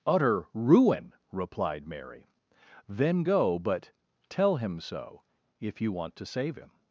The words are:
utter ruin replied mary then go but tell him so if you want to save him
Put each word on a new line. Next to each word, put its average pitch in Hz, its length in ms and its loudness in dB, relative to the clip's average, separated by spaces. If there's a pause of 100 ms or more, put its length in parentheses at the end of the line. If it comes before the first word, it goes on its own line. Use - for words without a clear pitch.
utter 131 480 2
ruin 151 600 4 (180)
replied 87 560 -4
mary 65 380 -14 (640)
then 156 360 0
go 147 380 2
but 92 320 -4 (380)
tell 196 260 0
him 98 240 -4
so - 440 -12 (360)
if 107 220 -8
you 110 100 0
want 87 280 -6
to 101 80 -10
save 135 300 -6
him - 160 -20 (200)